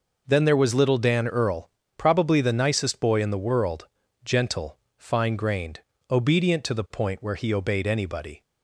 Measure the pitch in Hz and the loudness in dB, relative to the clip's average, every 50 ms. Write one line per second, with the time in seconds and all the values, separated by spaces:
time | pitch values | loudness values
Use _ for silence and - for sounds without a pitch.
0 | _ _ _ _ _ 131 135 151 151 151 147 135 135 120 113 131 139 131 135 123 | _ _ _ _ _ 0 2 4 4 4 4 4 4 2 4 2 4 4 2 2
1 | 110 123 120 120 117 120 - 120 117 101 87 82 - _ _ _ _ _ _ - | 2 2 2 2 -2 -2 -2 0 0 0 -2 -4 -8 _ _ _ _ _ _ 0
2 | - 156 165 180 170 151 160 147 127 123 117 117 131 147 143 - - 123 - _ | 2 2 4 4 2 4 2 2 2 2 0 0 0 0 0 -2 -2 -4 -4 _
3 | - 117 110 107 107 104 101 98 95 117 127 123 107 87 82 80 - _ _ _ | 0 2 2 2 0 0 -2 -4 -2 0 0 0 0 -2 -4 -8 -12 _ _ _
4 | _ _ _ _ _ - 123 123 123 117 - 92 80 73 - _ _ _ _ _ | _ _ _ _ _ -2 0 0 0 -2 -4 -8 -8 -8 -12 _ _ _ _ _
5 | - - - 117 113 113 110 101 107 107 104 95 85 80 78 - _ _ _ _ | -6 -2 -2 0 0 -2 -2 -2 -2 -2 -2 -2 -6 -8 -12 -16 _ _ _ _
6 | _ _ 131 127 117 139 160 180 180 180 170 156 127 - 127 110 101 _ - - | _ _ -2 0 2 2 2 2 2 2 0 -2 -2 -4 -4 -4 -6 _ -6 -4
7 | 110 98 98 - - 104 101 - - 113 107 101 92 113 104 98 95 104 110 110 | -4 -4 -4 -6 -6 -8 -6 -4 -4 -2 -2 -2 -2 -2 -2 -2 -2 -2 -2 -2
8 | 101 85 85 80 71 76 73 - _ _ _ _ | -4 -6 -8 -10 -10 -12 -16 -18 _ _ _ _